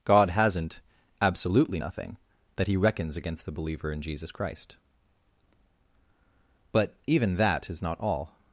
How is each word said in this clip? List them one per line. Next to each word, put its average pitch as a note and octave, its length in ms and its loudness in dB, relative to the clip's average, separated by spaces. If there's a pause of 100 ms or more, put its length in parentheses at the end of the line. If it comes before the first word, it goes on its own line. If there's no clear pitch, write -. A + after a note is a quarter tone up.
God G2+ 260 6
hasn't F2 500 0 (400)
absolutely F#2+ 580 2
nothing - 400 -8 (400)
that F#2+ 100 0
He G2+ 100 0
reckons F#2 400 0
against E2 280 -8
the - 60 -8
believer D#2 400 -6
in D2+ 100 -6
Jesus D#2 300 -8
Christ. - 460 -10 (2000)
But G#2+ 220 0 (120)
even A#2+ 300 2
that F#2 320 2
is E2 140 -6
not E2+ 180 -4
all. E2 380 -4 (140)